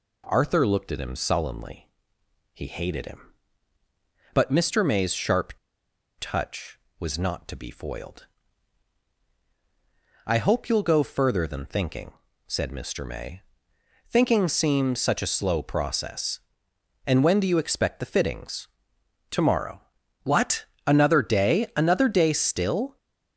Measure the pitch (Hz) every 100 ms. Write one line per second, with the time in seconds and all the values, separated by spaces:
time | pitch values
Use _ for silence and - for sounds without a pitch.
0 | _ _ - 117 143 175 117 98 - 69
1 | 64 64 - 85 73 58 53 - _ _
2 | _ _ _ _ _ - 71 - 87 73
3 | - - - _ _ _ _ _ _ _
4 | _ _ _ - - 135 170 226 185 101
5 | 92 - - 92 - - _ _ _ _
6 | _ _ - 85 - - - - _ _
7 | 80 76 90 85 - 67 60 - 76 57
8 | 50 - - _ _ _ _ _ _ _
9 | _ _ _ _ _ _ _ _ _ _
10 | _ _ - 117 123 240 - 226 170 156
11 | 139 - 131 98 80 71 69 101 85 57
12 | 50 - _ _ _ - 69 67 65 -
13 | 65 58 60 87 _ _ _ _ _ _
14 | _ 240 254 220 180 - 156 139 131 123
15 | - 107 95 - 95 82 - - 71 -
16 | - - - - _ _ _ _ _ _
17 | - 131 151 202 190 170 - - 95 -
18 | - 202 85 55 - - - _ _ _
19 | _ _ _ - 156 82 50 - _ _
20 | _ _ 135 156 - - - _ - 147
21 | 147 156 113 101 101 170 233 - 160 185
22 | 262 190 160 151 - - 87 165 277 _
23 | _ _ _